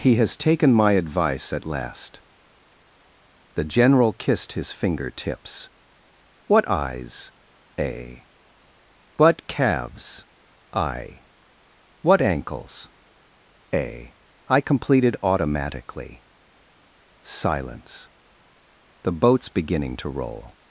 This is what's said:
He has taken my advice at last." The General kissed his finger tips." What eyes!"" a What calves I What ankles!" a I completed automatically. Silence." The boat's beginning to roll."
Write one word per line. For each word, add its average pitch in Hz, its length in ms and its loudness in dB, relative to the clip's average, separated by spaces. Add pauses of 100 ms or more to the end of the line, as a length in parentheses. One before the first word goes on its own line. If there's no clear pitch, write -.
He 127 140 6
has 110 200 2
taken 156 380 2
my 107 200 6
advice 80 600 0
at 73 100 -4
last." 69 580 -8 (1300)
The 85 100 -2
General 120 500 4
kissed - 400 -2
his - 180 -6
finger 71 400 -2
tips." - 580 -8 (760)
What 208 200 4
eyes!"" 64 640 -6 (480)
a 69 460 -6 (920)
What 160 280 4
calves - 800 -2 (480)
I 62 480 -4 (800)
What 175 180 4
ankles!" 78 720 -4 (840)
a 58 440 -4 (320)
I 135 120 4
completed 131 640 2
automatically. 73 1000 -4 (1000)
Silence." 64 880 -6 (960)
The 92 80 -2
boat's 120 380 2
beginning 78 480 -2
to 73 120 -8
roll." 58 460 -10 (140)